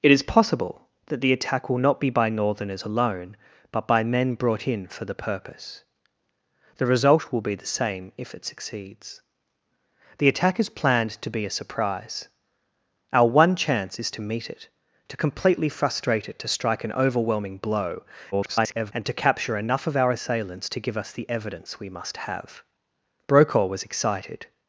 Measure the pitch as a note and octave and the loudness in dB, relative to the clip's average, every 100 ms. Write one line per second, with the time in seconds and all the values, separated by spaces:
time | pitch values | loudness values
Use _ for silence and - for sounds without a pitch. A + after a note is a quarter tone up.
0 | D3 C#3 - A3 A3 B2+ F#2 - _ _ | 8 6 6 4 4 0 -2 -8 _ _
1 | _ C#3+ C3 B2+ - - - B2+ C3+ C3+ | _ -2 2 0 0 -4 -2 2 2 2
2 | C#3 A#2+ A2 A2 G#2 G#2 G2+ F#2+ G#2 A2 | 0 2 2 2 0 -2 -6 -6 -4 0
3 | B2 F#2+ F2+ G#2+ _ _ _ A2+ - A2+ | 0 -2 -10 -16 _ _ _ -6 2 2
4 | A2+ B2 B2+ A#2+ A#2+ A2 - A2 F#2 - | 4 2 0 2 0 0 -2 -4 -6 -10
5 | G2+ - - G2 - - - - _ _ | -8 -6 -6 -6 -8 -16 -18 -18 _ _
6 | _ _ _ _ _ _ _ - B2 B2+ | _ _ _ _ _ _ _ -2 2 4
7 | C#3 D#3 - A#2+ G#2+ G2+ - - A2+ F#2+ | 6 6 4 -4 -2 -4 -6 -4 -2 -4
8 | F#2 - B2+ - - - - G#2+ G2 A#2 | -10 -12 -12 -10 -12 -12 -12 -10 -12 -16
9 | - - _ _ _ _ _ _ _ _ | -20 -20 _ _ _ _ _ _ _ _
10 | _ - C#3+ - F3+ F3+ G#3 - C#3+ B2 | _ 2 2 4 2 2 -2 0 2 2
11 | A2+ - C3 A2+ G2+ - - - G#2 F#2+ | 0 -6 -6 -4 -4 -8 -8 -4 -2 -4
12 | A2+ - - _ _ _ _ _ _ _ | -8 -14 -14 _ _ _ _ _ _ _
13 | _ B2+ A#2+ C3+ E3+ F3+ - A#2 F#2+ - | _ 4 6 8 6 4 0 0 -2 -8
14 | - - G#2 A2+ - - - _ _ _ | -8 -6 -6 -6 -6 -14 -18 _ _ _
15 | _ - D3 - F#3+ F3+ D#3 - C3 - | _ -4 -2 2 2 2 -2 -2 -2 -2
16 | - A2 - - - - A#2+ A2 A2 - | 0 0 -2 -10 -6 -2 0 0 -2 0
17 | C3 B2 A2+ G#2+ G2+ G2 G#2+ G#2+ F2+ F2 | 0 2 0 -2 -4 -6 -2 -2 -2 -6
18 | - - - G2 G2+ - A2 A#2 G#2+ A#2+ | -12 -20 -4 -2 0 2 0 -2 -6 -4
19 | - - C#3+ - - G#2+ A2 C3 - C#3 | -6 0 0 0 -2 -4 0 -2 0 2
20 | B2+ A#2+ - A#2 G2 F2+ - A#2+ A2+ G#2+ | 2 0 -2 -4 -4 -8 -8 -6 -4 -6
21 | - - - A#2 G#2+ F2 - - G2 F2+ | -8 -10 -6 -6 -6 -12 -14 -12 -12 -10
22 | - - - F2+ - - _ _ _ _ | -10 -10 -8 -8 -10 -20 _ _ _ _
23 | _ _ - C#3 D#3 A#2 F#2+ F#2+ - - | _ _ 4 6 6 4 2 -2 -6 -4
24 | A2+ G2 D#2+ E2 - _ | -2 -2 -8 -14 -16 _